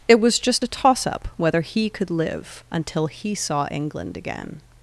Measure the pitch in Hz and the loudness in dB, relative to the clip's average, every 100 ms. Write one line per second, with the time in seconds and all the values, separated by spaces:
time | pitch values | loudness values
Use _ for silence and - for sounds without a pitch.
0 | - 233 233 - 254 240 247 - 269 254 | 8 6 6 4 0 0 -2 4 4 4
1 | - - - - 165 170 160 226 220 - | 0 -4 -8 0 2 2 0 -2 -2 -2
2 | 185 165 160 80 - - - 170 151 165 | -2 0 0 -4 -10 -18 -6 -4 -2 -2
3 | 156 - 208 202 - 147 143 147 147 - | -2 -4 -6 -4 -2 -2 -2 -4 -6 -6
4 | 90 - - - 50 - - - | -8 -8 -8 -8 -10 -14 -20 -20